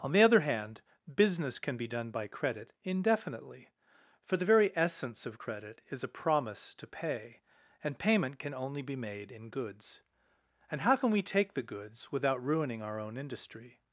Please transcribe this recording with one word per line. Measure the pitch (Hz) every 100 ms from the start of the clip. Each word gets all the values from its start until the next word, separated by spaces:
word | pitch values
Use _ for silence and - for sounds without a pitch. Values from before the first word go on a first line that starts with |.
On | 139
the | 180
other | 220 220
hand, | 147 113 107 110 _ _ -
business | 135 208 170 143 -
can | - 120
be | 117
done | 117 117
by | 110
credit | 107 - 139 113 104 _
indefinitely; | 185 185 196 214 - 120 135 127 - _ _ _ _ _
for | -
the | 180
very | 180 220 208
essence | 170 170 - 127 113 120
of | 113
credit | - 107 107 - _
is | 131
a | 131
promise | - 165 151 117 101 -
to | - 113
pay, | - 165 120 113 - _ _ _ _
and | 151 139
payment | 208 220 135 139
can | 147
only | 131 131 143
be | 131
made | 135 110 101 101
in | 113 113
goods, | 139 110 101 - - _ _ _ _ _ _ _
and | 151
how | 180
can | 262 240
we | 214
take | 196 196 208
the | -
goods | 113 101 104 113 -
without | 139 135 131
ruining | 127 160 143 113
our | 107 107
own | 107 117
industry? | 143 117 - 113 120 _ _